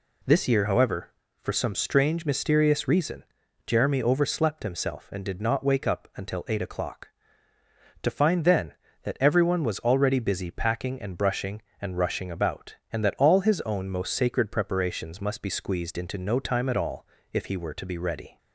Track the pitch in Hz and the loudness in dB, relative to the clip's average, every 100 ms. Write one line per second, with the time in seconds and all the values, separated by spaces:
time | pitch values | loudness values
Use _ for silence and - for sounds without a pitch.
0 | _ _ - 165 - 107 101 104 127 87 | _ _ 2 2 4 0 2 2 2 0
1 | - _ _ _ - - 113 98 - 139 | -6 _ _ _ -6 -2 -2 -4 0 2
2 | 143 165 165 135 - 151 151 143 - 180 | 2 0 -2 -2 0 2 4 2 2 0
3 | - 67 - _ _ _ - 117 139 135 | 0 -10 -14 _ _ _ 0 2 2 2
4 | 117 131 143 - 160 - 104 87 90 76 | 0 2 0 2 0 0 -6 -4 -6 -6
5 | - 101 98 92 110 135 135 135 120 90 | -10 -6 -6 -2 0 0 2 0 0 -2
6 | - - 95 90 - 98 90 - 80 - | -6 -12 -6 -6 -2 -4 -2 -4 -6 -8
7 | - _ _ _ _ _ _ _ - - | -20 _ _ _ _ _ _ _ -20 -4
8 | - - 151 180 156 160 80 _ _ _ | -4 2 2 4 4 2 0 _ _ _
9 | - - 143 175 170 175 135 98 120 135 | -8 2 4 6 4 2 0 0 2 4
10 | 135 131 107 90 90 - 113 113 127 131 | 4 2 0 -2 -4 -2 -2 0 -4 -6
11 | 101 90 98 - 98 107 _ _ 98 90 | -8 0 0 0 -6 -8 _ _ -6 0
12 | 87 - 92 85 101 76 - - _ 110 | 0 -2 -6 0 -2 -2 -16 -20 _ -2
13 | 104 - 143 190 196 180 - 101 95 92 | -2 4 4 6 4 0 -2 -4 -2 -4
14 | 90 - 123 - 110 - 98 95 90 - | -4 0 0 2 0 -2 0 0 0 -4
15 | 82 82 101 - 98 - - 90 82 - | -10 -4 -6 -4 -6 -6 -2 -2 -2 -6
16 | 87 95 92 123 - 120 131 107 80 67 | -6 -4 -2 -2 0 -2 0 -2 -2 -6
17 | _ _ _ 104 - 95 85 - 90 85 | _ _ _ -4 -2 -6 -4 -8 -6 -4
18 | 87 80 - _ _ | -4 -4 -10 _ _